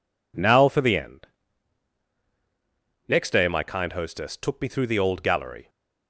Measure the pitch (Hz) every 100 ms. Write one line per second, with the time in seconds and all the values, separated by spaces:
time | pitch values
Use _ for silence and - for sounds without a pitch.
0 | _ _ _ - 101 123 139 151 127 90
1 | 60 69 - _ _ _ _ _ _ _
2 | _ _ _ _ _ _ _ _ _ _
3 | - 127 - 104 87 82 76 95 90 90
4 | 82 - 73 - - - 135 - 120 110
5 | 95 92 95 85 64 60 - _ _ _